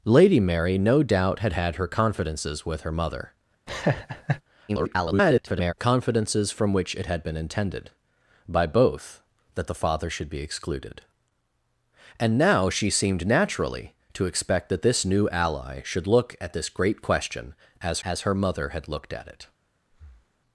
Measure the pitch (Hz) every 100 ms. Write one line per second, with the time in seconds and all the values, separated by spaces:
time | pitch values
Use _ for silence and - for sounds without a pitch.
0 | 104 127 190 156 92 85 87 95 101 143
1 | 143 95 95 - 110 85 87 82 90 -
2 | 110 98 80 76 82 73 - 78 82 80
3 | 82 - - _ _ _ - - - -
4 | - - - - _ _ - 208 - -
5 | 170 - 196 123 - 90 87 - 120 127
6 | 120 113 104 107 101 - 104 98 90 -
7 | 85 85 82 80 80 - 101 62 - _
8 | _ _ _ _ - 85 82 101 123 65
9 | - - _ _ _ - 87 - 85 78
10 | 85 - 76 73 73 - - 69 - -
11 | _ _ _ _ _ _ _ _ _ _
12 | - - 113 113 175 147 92 - 101 -
13 | 101 92 87 135 202 - 73 62 - _
14 | _ - 92 - - 92 - 92 117 123
15 | 92 98 104 85 85 71 65 67 - 92
16 | 95 120 120 - 87 85 80 - 95 104
17 | - 80 - - 60 - _ _ - -
18 | 92 87 104 98 95 85 69 82 78 76
19 | - 58 - - - _ _ _ _ _
20 | - - _ _ _